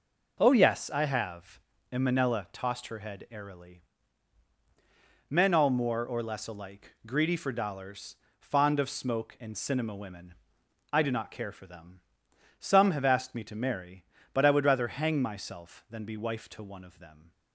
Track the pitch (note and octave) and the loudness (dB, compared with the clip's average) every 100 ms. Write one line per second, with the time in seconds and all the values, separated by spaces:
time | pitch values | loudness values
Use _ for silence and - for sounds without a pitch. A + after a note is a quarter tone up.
0 | _ _ _ _ G#3+ B3+ C#3 G2 - C#3+ | _ _ _ _ 6 8 6 6 -6 -2
1 | D3 C3 F#2+ F2 - - _ _ _ B2+ | 0 0 -2 -8 -18 -20 _ _ _ -2
2 | C3 B2+ B2+ A2+ F2+ - B2 A#2+ - A2 | 2 2 2 0 -4 -4 -4 -4 -8 -10
3 | G#2+ G2 - A2 G2+ F2+ F2 F2 _ _ | -8 -12 -12 -14 -14 -14 -18 -20 _ _
4 | _ _ _ _ _ _ _ _ _ _ | _ _ _ _ _ _ _ _ _ _
5 | _ _ _ D3+ F#3+ E3+ C#3+ B2+ A#2+ A2+ | _ _ _ 2 4 4 4 2 0 0
6 | A#2+ A#2 A2+ G#2+ - G#2 G2 G2+ - _ | -2 -4 -4 -6 -8 -10 -12 -14 -20 _
7 | A2 C3+ D#3 E3+ C#3 A#2 G#2 G2 F#2+ G2+ | -4 0 2 0 -2 -4 -4 -6 -12 -14
8 | - - _ _ _ C#3+ D3 D3 C3+ - | -16 -18 _ _ _ 2 4 2 -2 -4
9 | B2 A2+ A2 - A2+ G#2 - C3 A2+ G2+ | -2 -2 -4 -12 -10 -8 -2 -2 -2 -6
10 | G2 F2 F2+ F2 _ _ _ _ _ D3+ | -10 -12 -18 -20 _ _ _ _ _ 0
11 | C#3+ B2 G#2 - G#2+ - F#2 F2 E2 F2+ | 2 0 -4 -8 -8 -10 -16 -16 -16 -20
12 | _ _ _ _ _ _ - G3 G3+ D3+ | _ _ _ _ _ _ 4 6 6 4
13 | C3+ B2+ - A#2+ G#2 G#2+ B2+ G2 F2+ G2 | 2 2 0 -8 -8 -4 -2 -4 -8 -20
14 | _ _ _ C3+ C#3+ C#3+ C#3+ C3 A#2+ - | _ _ _ 4 4 6 4 2 0 -2
15 | D#3 D#3 A#2+ G2+ - F2+ E2+ - _ A2 | -2 0 -2 -6 -10 -12 -14 -20 _ -10
16 | G#2+ G#2+ A2+ A2+ - - G2+ F#2+ F2+ - | -8 -4 -4 -4 -8 -14 -12 -14 -16 -20
17 | E2 D2+ E2 _ _ | -20 -20 -20 _ _